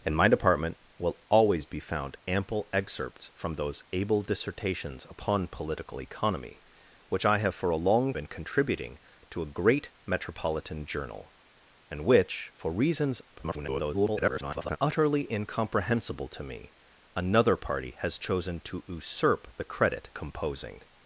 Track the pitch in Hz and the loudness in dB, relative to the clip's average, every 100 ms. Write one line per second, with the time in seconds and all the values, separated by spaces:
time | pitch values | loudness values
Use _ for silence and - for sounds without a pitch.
0 | - 78 101 120 95 78 82 - - - | 0 4 6 6 6 4 0 -6 -20 -4
1 | 87 - _ 107 107 85 73 76 - 78 | -4 -4 _ 6 6 2 -2 -10 -4 -4
2 | 69 - - 95 98 107 - 98 98 - | -4 -10 -2 -2 -2 -6 -2 -2 -2 -6
3 | 62 - - - 87 76 73 73 - 92 | -6 -8 -14 -6 -6 -2 -4 -4 -6 -4
4 | 101 104 101 98 - - 98 90 73 65 | 2 0 2 -2 -2 -4 -4 -4 -6 -10
5 | - - - 101 90 - 78 78 - 65 | -14 -8 0 0 0 -6 -4 -4 -6 -10
6 | 65 - 110 82 58 - - - - - | -10 -2 -2 -2 -8 -16 -20 -20 -20 -20
7 | - 95 104 104 104 - 90 80 90 113 | -4 0 2 4 0 0 0 2 4 4
8 | 135 120 73 - 78 - 139 82 62 - | 4 -2 -8 -10 -2 0 2 0 -4 -12
9 | - - - 92 78 73 95 139 - - | -20 -20 -10 -6 -6 4 4 4 -2 -14
10 | - 90 - - 82 78 - 78 76 76 | -4 -2 -2 -4 -2 -2 -4 -8 -6 -6
11 | 65 52 - - - - - - - 76 | -6 -10 -14 -20 -20 -20 -20 -20 -12 -4
12 | 82 120 90 - - - 82 87 147 151 | 6 6 6 -4 -12 -6 -4 2 0 2
13 | 143 120 - - 82 76 71 67 76 95 | 0 -2 -8 -10 -6 -6 -4 -2 -2 0
14 | 107 107 - 78 69 73 - - 147 160 | 0 2 0 -2 -4 -6 -4 0 2 4
15 | 151 147 - 107 104 - 110 110 92 120 | 2 2 0 -2 -2 -2 0 0 2 0
16 | - 67 67 - 69 58 - - - - | 0 -4 -6 -8 -8 -10 -14 -20 -20 -20
17 | - - 92 110 117 90 - 69 64 - | -8 -2 4 6 6 4 0 -4 -4 -4
18 | 87 - - 92 90 85 - 90 - 85 | -2 -2 0 0 0 -6 -6 -10 -8 -8
19 | - - 151 90 - - - - 107 - | -4 2 2 2 -2 -10 -10 0 0 0
20 | - - 98 - 78 69 55 50 - - | -8 -10 -8 -4 -4 -4 -8 -12 -20 -20